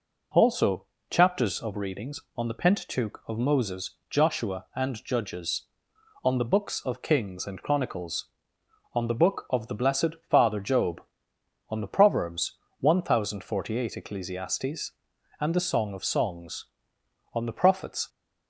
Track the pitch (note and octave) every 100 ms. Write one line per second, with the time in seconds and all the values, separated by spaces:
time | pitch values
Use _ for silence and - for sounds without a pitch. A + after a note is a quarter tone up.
0 | _ _ _ E3+ A#3 - G#2+ F#2+ _ _
1 | _ - F#3 - A2 - A2 G2+ G2 F#2
2 | B2+ C#3+ _ - A#2 A2+ F3 G3+ - -
3 | A2 - - A2 C3 D3 G#2+ F#2+ - _
4 | _ D3 D#3 - G#2+ F#2 - - C3+ A#2+
5 | - B2 G#2+ F#2 E2+ - _ _ _ _
6 | _ - C3 B2+ A#2 G3 G#3 - C3+ A#2
7 | - C#3+ G2+ F#2 - G2 - D3 C3 F2+
8 | F2 - - _ _ _ _ _ _ A#2+
9 | A#2 A#2 F3+ G3 - B2 A2 G#2+ B2+ C#3
10 | D#3+ - _ D3 A#2 G#2 G2 C3 F#2+ E2
11 | - _ _ _ _ _ _ A2 G#2 -
12 | G3+ C3 E2+ E2+ - _ _ _ C3 F3+
13 | - A#2+ G#2 G2+ - G#2 F2 A2+ A#2 G#2+
14 | - G2+ F#2 F2+ F#2 - C3+ D#3+ - _
15 | _ _ _ _ D3+ F3 - B2 G#2+ F#2+
16 | - D3 A2 F2 E2+ - - _ _ _
17 | _ _ _ A#2 A#2+ - F#3 F#3 - -
18 | - _ _ _